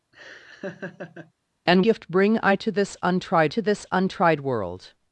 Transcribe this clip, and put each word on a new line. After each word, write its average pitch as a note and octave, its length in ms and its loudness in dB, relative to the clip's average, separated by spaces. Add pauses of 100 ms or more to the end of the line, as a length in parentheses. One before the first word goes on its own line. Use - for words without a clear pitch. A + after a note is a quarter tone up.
(1700)
And F3+ 160 6
gift A3 260 0
bring G3 360 2
I G3 140 4
to - 120 -4
this G3 320 -2
untried F3 520 0
to C#3+ 120 -2
this G3+ 320 -4
untried F3 500 2
world? G#2+ 520 -6 (200)